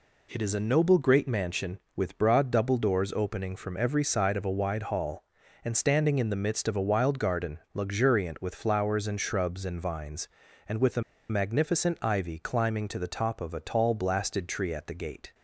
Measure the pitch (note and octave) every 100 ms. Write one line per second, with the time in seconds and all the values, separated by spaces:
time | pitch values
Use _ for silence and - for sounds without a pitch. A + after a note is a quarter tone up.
0 | _ _ _ G#2+ G#2 G#2 A2 C#3 E3+ F3+
1 | C3 C3 C3 A2+ F2+ - F2+ F#2 _ -
2 | F#2 - G#2+ B2 C3+ A#2+ B2 B2+ A2 F#2
3 | G2 G#2 G#2 G2 F#2+ F#2+ - F2+ B2 D3
4 | C#3+ A2+ G2 G2+ G2 G2 G2 G#2+ G#2+ G2
5 | D#2 D#2+ _ _ _ - A#2+ A2+ - D3
6 | D3+ C#3 A2+ G2 G2+ G#2+ - G2+ G2 G#2+
7 | C3+ C3+ G2 F2 E2+ D#2 _ - G2 G2+
8 | C3 A2+ F2 D#2 F#2 - A2 G#2 G#2 G#2+
9 | G#2 G2+ - G2+ F2+ F2+ F#2 F2 F2 D#2+
10 | D2+ D2+ - _ - - - A2 B2+ -
11 | - _ - G#2+ G2 A#2+ D#3 E3 F3 E3+
12 | A2+ G#2 E2+ D#2+ - B2 A2+ A2 G#2 -
13 | F2 - A2+ - E2+ E2 - A2+ A#2 A2
14 | F#2 F#2+ - G2+ F2 - F#2 D2+ - E2
15 | E2 C2+ - _